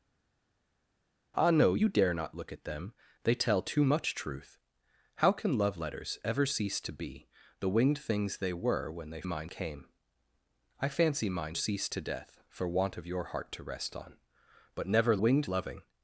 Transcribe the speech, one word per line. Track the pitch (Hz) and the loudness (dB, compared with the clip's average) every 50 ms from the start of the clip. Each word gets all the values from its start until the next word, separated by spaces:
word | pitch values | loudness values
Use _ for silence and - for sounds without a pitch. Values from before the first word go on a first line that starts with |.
| _ _ _ _ _ _ _ _ _ _ _ _ _ _ _ _ _ _ _ _ _ _ _ _ _ _ _ | _ _ _ _ _ _ _ _ _ _ _ _ _ _ _ _ _ _ _ _ _ _ _ _ _ _ _
Ah | - 147 170 | 2 4 4
no, | 165 156 120 92 | 6 6 6 6
you | 92 - 107 107 | 6 4 2 2
dare | - 107 98 90 | 4 4 4 4
not | 85 82 80 - - | 2 -2 -4 -6 -6
look | 85 82 - | -10 -8 -8
at | 80 - _ | -10 -10 _
them: | - 78 78 87 104 - _ - _ _ _ | -8 -6 -6 -6 -8 -10 _ -20 _ _ _
they | _ 113 | _ 0
tell | 120 123 - 123 104 95 | 0 2 2 2 2 2
too | - - - 147 | 0 0 2 2
much | 147 131 139 160 - - | 4 4 2 2 0 -4
truth! | - - - 78 69 69 - - - _ _ _ _ _ _ _ _ _ _ _ _ | -6 -6 -8 -6 -8 -8 -10 -16 -20 _ _ _ _ _ _ _ _ _ _ _ _
How | - - 175 | 4 4 4
can | 202 - - 202 143 | 4 2 0 0 2
love | 107 101 101 98 87 | 2 2 2 0 -2
letters | 82 76 - 69 - - - - | -6 -6 -6 -6 -8 -8 -10 -6
ever | - 104 113 131 143 | -4 -4 0 0 0
cease | 135 - - 104 101 - - | 0 0 -2 -2 -2 -2 -6
to | - - | -6 -8
be | 78 - 82 71 65 69 - _ _ - - - _ _ | -8 -6 -8 -8 -8 -12 -16 _ _ -20 -20 -20 _ _
the | - 95 | -2 2
winged | 95 113 127 139 147 | 4 4 4 4 2
things | 143 - - 107 104 101 101 - | 0 -2 -2 0 0 0 -2 -4
they | - 98 92 | -4 -4 -4
were | 90 85 101 123 101 67 69 71 | -4 -2 0 0 0 0 -2 -6
when | 82 85 80 78 | -8 -8 -8 -8
they | 78 80 | -8 -6
mine | 82 92 87 78 80 - | -4 -4 -4 -4 -4 -8
came? | - - 95 82 73 71 - _ _ _ _ _ _ _ _ _ _ _ _ _ _ _ _ _ _ _ | -8 -6 -6 -6 -6 -10 -12 _ _ _ _ _ _ _ _ _ _ _ _ _ _ _ _ _ _ _
I | 135 | -4
fancy | 143 - - 170 160 143 - 117 | -4 2 2 2 2 2 0 -2
mine | 98 92 90 78 78 82 | 0 0 -2 -4 -4 -4
cease | - - - 101 98 - - | -4 -2 -2 -2 -2 -4 -4
to | - 95 | -4 -4
death | 78 80 71 67 76 - _ - _ _ | -4 -4 -6 -6 -8 -14 _ -20 _ _
for | - - 92 87 | -6 -4 -4 0
want | 85 90 95 98 - 90 | 2 2 0 0 -2 -6
of | 85 | -8
your | 87 90 90 85 | -4 -4 -4 -4
heart | - - 69 - _ - | -4 -6 -8 -6 _ -12
to | - 73 | -12 -10
rest | 71 67 - - - - | -10 -8 -8 -8 -8 -8
on; | - - - - _ _ _ _ _ _ _ _ - _ _ _ | -10 -10 -10 -18 _ _ _ _ _ _ _ _ -20 _ _ _
but | - 82 | -6 -2
never | 92 101 110 110 120 110 95 | 4 4 4 6 6 4 4
winged | 104 117 131 147 147 - | 6 4 4 4 2 2
loving. | 92 92 - - - 85 - _ _ _ | -2 -2 -2 -4 -10 -10 -14 _ _ _